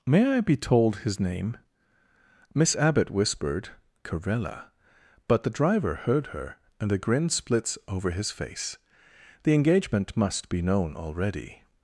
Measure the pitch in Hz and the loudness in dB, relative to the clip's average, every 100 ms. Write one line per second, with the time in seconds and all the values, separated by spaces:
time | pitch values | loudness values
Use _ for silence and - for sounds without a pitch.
0 | - 165 262 262 214 143 - 123 113 104 | 4 4 4 2 2 0 4 4 4 2
1 | - 98 92 90 98 120 _ _ _ _ | -4 -2 -4 -2 -6 -8 _ _ _ _
2 | _ _ _ _ _ 139 160 - 156 147 | _ _ _ _ _ 0 2 4 2 2
3 | 92 98 104 - 73 80 - - _ _ | 2 0 0 -2 -4 -4 -6 -20 _ _
4 | - 82 87 117 92 - - _ _ _ | -8 -6 -2 -4 -4 -10 -20 _ _ _
5 | _ _ - 117 131 113 151 214 101 73 | _ _ 0 2 2 0 2 2 0 -2
6 | - 139 139 76 65 - _ _ 107 98 | 0 0 -2 -10 -12 -16 _ _ -2 0
7 | 113 123 165 - - 117 - - - 95 | 0 0 0 -4 0 0 0 -10 -6 -4
8 | 90 87 107 - 60 - - - _ _ | -2 -4 -6 -8 -10 -8 -10 -12 _ _
9 | _ - - _ 156 151 147 185 - 104 | _ -20 -20 _ 2 4 4 2 2 -2
10 | 98 - 98 - - 90 87 98 82 73 | -2 0 0 -2 -4 -2 0 0 0 -6
11 | 80 80 101 76 - - _ _ | -8 -4 -4 -4 -10 -18 _ _